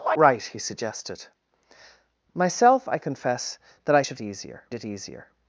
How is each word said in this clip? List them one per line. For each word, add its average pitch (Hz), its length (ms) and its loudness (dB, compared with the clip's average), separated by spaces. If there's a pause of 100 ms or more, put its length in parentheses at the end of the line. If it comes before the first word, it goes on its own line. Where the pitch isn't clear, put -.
"Why 294 120 2
write?" 135 280 6
he - 140 -14
suggested. - 680 -10 (1040)
"Myself, 240 560 4
I - 80 -2
confess 131 640 -4 (260)
that 147 100 2
I 143 100 6
should 139 180 -8
easier 101 560 -12
it 113 80 -10
easier." 98 460 -12 (200)